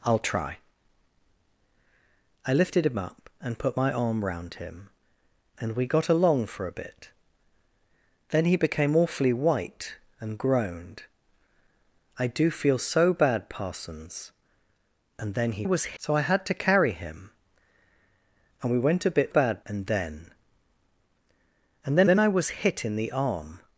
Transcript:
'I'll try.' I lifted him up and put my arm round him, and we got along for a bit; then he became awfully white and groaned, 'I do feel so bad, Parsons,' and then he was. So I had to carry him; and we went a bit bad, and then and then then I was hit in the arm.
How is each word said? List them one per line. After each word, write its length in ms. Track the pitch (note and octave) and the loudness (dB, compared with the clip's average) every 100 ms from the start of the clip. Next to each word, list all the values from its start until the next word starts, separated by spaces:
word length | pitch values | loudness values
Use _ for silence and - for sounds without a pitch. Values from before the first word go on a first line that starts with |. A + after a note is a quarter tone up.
'I'll 160 | A#2+ A2+ | 2 0
try.' 380 | - F#2+ C#2+ - _ _ _ _ _ _ _ _ _ _ _ _ _ _ _ _ _ _ | 0 -4 -4 -10 _ _ _ _ _ _ _ _ _ _ _ _ _ _ _ _ _ _
I 80 | - | 0
lifted 320 | C3+ F3+ F3+ | 2 2 2
him 120 | D#3 A2+ | 0 -2
up 320 | F2+ - - _ | -6 -12 -20 _
and 200 | C3+ A2+ | -10 -4
put 200 | C3+ B2+ | -2 0
my 140 | C3+ | 0
arm 320 | B2+ A#2 A2+ | 0 -2 0
round 320 | G2 E2+ E2+ | -2 -6 -10
him, 340 | - E2+ E2+ G2+ _ _ _ _ _ _ - | -12 -12 -12 -20 _ _ _ _ _ _ -8
and 160 | A2+ | -6
we 120 | A2 B2+ | -4 0
got 220 | D#3 D#3 | 0 2
along 380 | E3 F3+ C#3 G#2+ | 2 4 2 -2
for 200 | - F2+ | -6 -8
a 100 | F2 | -8
bit; 320 | - _ - _ _ _ _ _ _ _ _ _ _ _ _ | -14 _ -20 _ _ _ _ _ _ _ _ _ _ _ _
then 160 | D#3 | 2
he 100 | E3+ | 2
became 400 | F3+ D#3 - C#3+ | 2 2 2 4
awfully 380 | D#3+ E3+ - C3 | 4 2 2 2
white 640 | A#2+ D#3 C3 F2+ _ - - _ _ | 2 2 0 -4 _ -14 -14 _ _
and 180 | A2 G#2+ | -10 -4
groaned, 640 | C3 B2+ G2+ E2+ F2+ - - _ _ _ _ _ _ _ _ _ _ - | 2 2 0 -6 -14 -18 -20 _ _ _ _ _ _ _ _ _ _ -4
'I 100 | B2+ | -4
do 220 | - D#3+ | 0 0
feel 300 | - C#3+ B2+ | 2 2 2
so 340 | - D#3+ F3 | 0 2 2
bad, 360 | F3 C#3+ A2+ - | 4 2 2 -4
Parsons,' 840 | - F#2+ - - D#2 D#2+ - - _ _ _ _ _ _ _ _ - | -8 -8 -8 -12 -12 -12 -14 -16 _ _ _ _ _ _ _ _ -10
and 180 | G#2+ | -6
then 160 | G#2 A#2+ | -2 -2
he 140 | G#2 | -2
was. 380 | C#3+ F3+ - - | -2 -2 -2 -8
So 160 | - | -2
I 80 | D3+ | 0
had 240 | C#3+ F#3+ - | 2 -2 -2
to 80 | |
carry 380 | - - G3 C#3+ | -2 2 4 2
him; 400 | E2 E2 D#2+ G2 _ _ _ _ _ _ _ _ _ _ _ _ _ | -2 -10 -12 -18 _ _ _ _ _ _ _ _ _ _ _ _ _
and 80 | B2 | 0
we 80 | B2 | 2
went 260 | C3 F3+ | 2 2
a 120 | F#3+ D3+ | 2 0
bit 180 | C3 | 2
bad, 360 | C#3+ B2+ G2+ - | 2 2 -2 -6
and 200 | G#2 G2 | -8 -2
then 440 | G#2 E2 D#2 E2 _ _ _ _ _ _ _ _ _ _ _ _ _ _ _ C#3 | -2 -2 -10 -16 _ _ _ _ _ _ _ _ _ _ _ _ _ _ _ 0
and 120 | D3+ | 4
then 100 | F#3+ | 6
then 100 | F#3+ | 6
I 80 | G#3+ | 4
was 380 | F#3 D#3 - | 2 -2 0
hit 220 | G3+ - A2+ | -2 0 -4
in 100 | G#2+ | -2
the 160 | A2 | -2
arm. 480 | C3 C#3 F2+ D2+ E2+ _ | -2 -2 -2 -6 -16 _